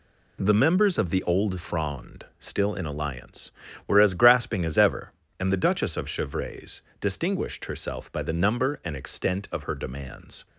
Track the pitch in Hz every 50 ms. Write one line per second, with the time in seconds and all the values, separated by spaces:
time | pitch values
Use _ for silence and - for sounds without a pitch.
0 | _ _ _ _ _ _ _ - 98 101 101 107 131 156 175 185 208 202 175 -
1 | 98 82 98 92 - 90 87 95 107 104 92 90 - - 90 82 78 73 73 62
2 | 57 - - - - - _ _ - - - - 98 104 98 - 82 76 71 73
3 | 76 71 64 62 - - - - - - _ - - - - - - - 98 101
4 | 104 95 92 87 117 120 123 123 - - 120 95 85 80 78 107 104 90 67 -
5 | - - _ _ _ _ _ - 92 95 98 90 92 170 185 - - 95 - 82
6 | 71 69 - - 78 69 73 78 65 62 - - - - - - _ _ _ _
7 | - 98 - - 160 185 202 160 80 - - - - - 76 - - - 65 65
8 | - - - 80 76 80 80 82 95 104 117 120 117 139 147 - - 85 73 67
9 | - - - - - 95 90 98 - - - 82 - - 76 69 69 64 65 69
10 | 67 62 52 52 - - - - - _ _